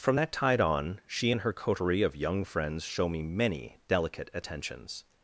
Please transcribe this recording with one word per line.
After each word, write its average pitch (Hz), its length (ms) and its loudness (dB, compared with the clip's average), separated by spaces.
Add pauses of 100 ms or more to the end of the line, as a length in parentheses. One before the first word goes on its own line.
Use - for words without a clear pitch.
From 135 160 4
that 156 160 0
tide 127 300 2
on, 80 460 2
she 120 240 2
and 117 100 4
her 104 140 -2
coterie 92 500 2
of 73 140 0
young 82 260 0
friends 78 400 -2
show - 240 0
me 82 140 -2
many 80 560 -2 (100)
delicate 85 460 0
attentions. 69 720 -10 (180)